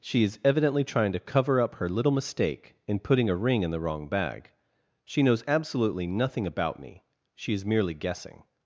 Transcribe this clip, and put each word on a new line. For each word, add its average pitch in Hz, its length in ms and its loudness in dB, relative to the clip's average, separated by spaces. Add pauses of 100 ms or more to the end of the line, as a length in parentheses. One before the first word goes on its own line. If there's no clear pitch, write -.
She 120 200 2
is 104 200 0
evidently 143 400 2
trying 110 280 0
to 90 80 -4
cover 135 420 2
up 117 140 -2
her 90 120 -4
little 117 240 2
mistake 107 640 -2 (140)
in 104 120 -2
putting 123 300 2
a 90 60 2
ring 113 260 0
in 87 80 0
the 82 100 -2
wrong 78 300 -4
bag. 73 400 -4 (560)
She - 160 -2
knows 120 260 4
absolutely 113 600 -2
nothing 110 380 -2
about 82 340 -4
me 69 240 -18 (300)
she - 200 -6
is 98 120 -4
merely 104 280 2
guessing." 87 500 -8 (220)